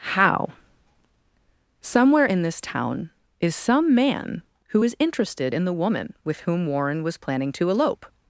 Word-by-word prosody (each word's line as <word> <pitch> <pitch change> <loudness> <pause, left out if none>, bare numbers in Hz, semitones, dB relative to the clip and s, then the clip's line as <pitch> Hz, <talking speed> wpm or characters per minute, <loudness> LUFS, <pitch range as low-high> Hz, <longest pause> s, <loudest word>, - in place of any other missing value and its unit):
"How?" - - +3 1.3
"Somewhere 280 +4 +5
in 190 -9 +2
this 165 -1 -3
town 170 -4 -5 0.3
is 170 -1 +1
some 275 - +3
man 245 -6 +1 0.3
who 215 +1 +3
is 235 0 0
interested 235 - -1
in 160 - -1
the 180 - -1
woman 190 +5 -2
with 155 0 -4
whom 175 -1 -2
Warren 140 +2 -2
was 165 +1 -4
planning 135 0 -4
to 175 +7 -1
elope. 230 +11 0
180 Hz, 150 wpm, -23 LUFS, 160-245 Hz, 1.3 s, Somewhere